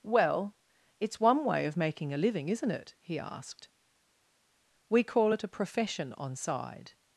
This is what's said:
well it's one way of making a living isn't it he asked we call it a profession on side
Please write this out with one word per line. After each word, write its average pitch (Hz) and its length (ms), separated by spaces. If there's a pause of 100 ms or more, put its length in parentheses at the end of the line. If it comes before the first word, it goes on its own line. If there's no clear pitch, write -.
well 202 520 (440)
it's - 200
one 254 260
way 147 200
of 151 120
making 156 360
a 143 40
living 165 320
isn't 226 220
it - 280
he 165 200
asked - 500 (1200)
we 233 140
call 220 300
it 214 140
a 202 40
profession 185 680
on 131 180
side 123 560 (240)